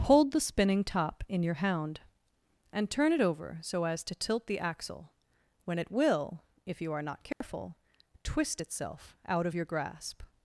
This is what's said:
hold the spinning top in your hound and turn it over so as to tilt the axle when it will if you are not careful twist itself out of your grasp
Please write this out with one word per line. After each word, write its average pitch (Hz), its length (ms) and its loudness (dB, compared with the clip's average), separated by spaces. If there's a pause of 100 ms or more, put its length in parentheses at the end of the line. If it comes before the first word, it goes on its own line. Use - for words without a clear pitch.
hold 285 260 8
the 311 100 2
spinning 196 420 2
top - 460 -2
in 180 140 0
your 170 100 0
hound 156 480 -2 (720)
and 208 160 -2
turn 302 240 4
it 311 80 2
over 165 420 0
so 175 220 -2
as 165 200 -2
to - 120 -8
tilt - 320 -2
the 202 100 -2
axle - 540 -8 (540)
when 170 120 -2
it - 140 -4
will 202 500 2 (240)
if - 140 -8
you 160 140 -4
are 147 80 -4
not 147 200 -8
careful - 540 -8 (480)
twist - 380 -2
itself - 560 -10 (120)
out 170 180 0
of 170 100 -2
your 170 100 -2
grasp - 580 -6 (240)